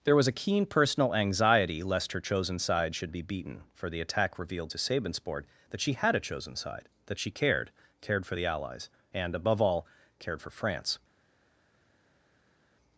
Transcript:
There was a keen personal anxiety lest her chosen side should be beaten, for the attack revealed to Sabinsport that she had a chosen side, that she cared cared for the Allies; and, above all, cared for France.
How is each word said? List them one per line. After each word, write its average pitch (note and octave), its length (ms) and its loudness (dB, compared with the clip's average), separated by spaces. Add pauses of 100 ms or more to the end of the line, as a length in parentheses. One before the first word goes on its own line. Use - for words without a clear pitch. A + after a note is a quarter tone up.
There D3 120 6
was C#3 120 6
a C3 40 2
keen G3+ 340 0
personal C#3+ 480 2
anxiety G2 720 4
lest F#2 300 0
her F#2+ 60 -2
chosen F#2 380 0
side E2+ 380 0
should E2+ 160 -6
be E2+ 100 -6
beaten, E2 420 -8 (100)
for - 160 -8
the E2 120 -4
attack F#2+ 380 -2
revealed E2+ 320 -6
to - 80 -10
Sabinsport F2 680 -4 (260)
that G2+ 100 -8
she C#3 140 0
had A3 200 0
a G#2+ 60 0
chosen C#2+ 340 -8
side, - 340 -10 (180)
that F#2+ 120 -6
she - 120 -4
cared F#2 420 0 (280)
cared G2+ 240 -2
for - 120 -6
the F2 100 -2
Allies; C#2 460 -4 (240)
and, F2 200 -2
above G2+ 240 2
all, F2+ 280 2 (320)
cared E2 220 -6
for - 100 -12
France. - 480 -4 (2000)